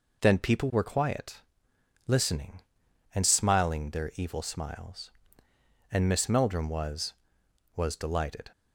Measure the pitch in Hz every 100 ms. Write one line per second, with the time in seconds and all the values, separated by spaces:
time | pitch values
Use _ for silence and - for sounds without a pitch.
0 | _ _ 107 98 - 117 135 113 98 139
1 | 143 - - - _ _ _ _ _ _
2 | - 127 - 76 69 95 _ _ _ _
3 | _ 98 92 - 101 98 87 78 76 82
4 | 78 - 87 80 - - 76 82 85 -
5 | - _ _ _ _ _ _ _ _ 98
6 | 92 92 - 120 123 90 78 80 76 76
7 | - - _ _ _ _ _ - 82 -
8 | 80 82 76 - - _ _